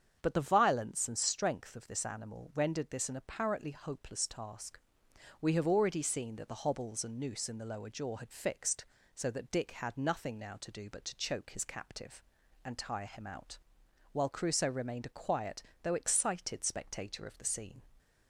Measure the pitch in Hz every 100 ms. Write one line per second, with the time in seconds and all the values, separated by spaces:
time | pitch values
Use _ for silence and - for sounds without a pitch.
0 | _ _ 165 165 139 196 226 127 110 -
1 | - 113 - - 180 113 - 120 - -
2 | 113 107 110 117 120 151 151 160 139 131
3 | - 131 - - 220 208 156 143 - 139
4 | - 110 - - 107 - - - _ _
5 | _ - - - 156 165 156 196 208 170
6 | 143 147 117 110 110 110 151 139 117 107
7 | 117 117 139 113 - 110 113 110 107 -
8 | 139 104 117 - - - - - - _
9 | _ - 131 117 - 175 - - 120 135
10 | 143 170 139 110 104 101 - 107 101 -
11 | - - - 117 - - - - - -
12 | - - _ _ _ - 127 120 - 110
13 | 101 - 101 73 - - _ _ - _
14 | - 143 139 - 170 156 147 131 123 120
15 | - - - 151 101 - - - 175 175
16 | - - 226 180 - 104 - - - -
17 | 101 - 107 - - - 104 120 - -
18 | _ _